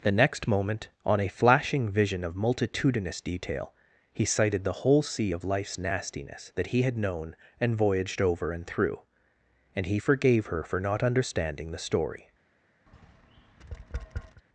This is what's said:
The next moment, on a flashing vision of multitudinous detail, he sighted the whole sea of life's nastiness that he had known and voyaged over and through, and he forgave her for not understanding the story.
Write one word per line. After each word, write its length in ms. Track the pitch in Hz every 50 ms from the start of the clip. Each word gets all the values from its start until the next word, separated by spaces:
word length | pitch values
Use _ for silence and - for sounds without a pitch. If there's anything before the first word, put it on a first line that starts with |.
The 100 | - 107
next 360 | 98 104 131 143 - - -
moment, 420 | 120 104 98 98 98 110 110 - - _ _ _
on 140 | - 104 104
a 80 | 101
flashing 640 | 95 - - 117 120 123 143 - - - 143 120 107
vision 320 | 98 104 104 98 98 90 87
of 120 | 85 85
multitudinous 840 | 95 107 120 127 - 120 104 - - - 139 123 113 95 85 - -
detail, 500 | _ - 90 90 - - 76 65 50 - _ _ _ _ _ _ _ _
he 140 | _ - 110
sighted 380 | - - - 110 104 101 95 95
the 180 | 95 90 -
whole 220 | - 127 143 151 147
sea 300 | - - - 110 98
of 120 | 85 85 -
life's 340 | 92 95 101 98 - -
nastiness 760 | - 87 95 98 90 - - - - 69 - - - - - _
that 120 | - 90
he 160 | - - 123 123
had 140 | 131 120
known 380 | 113 104 95 90 82 80 82 80 _ - - _ _
and 160 | 120 120 117
voyaged 460 | 110 110 104 95 95 92 92 - -
over 320 | 101 90 87 85 87 78 85
and 120 | 85 87
through, 360 | - - - 101 - 50 - _ _ _ _ _ _ _ _ _ _ _ _ _ _ _
and 120 | 101 95
he 120 | 87 104
forgave 500 | 104 - - 143 131 - 131 120 113 104
her 160 | - 90 80 78
for 160 | - - 92
not 240 | 95 101 101 107 131
understanding 680 | 120 123 127 123 - - 101 82 78 76 - 78 80
the 80 | 82 78
story. 500 | - - - 90 78 62 - - - _ _ _ _ _ _ _ _ _ _ _ _ - - - - - _ _ _ _ _ - _ _ _ _ - - - - - _ - - - - - - - - _ - _ _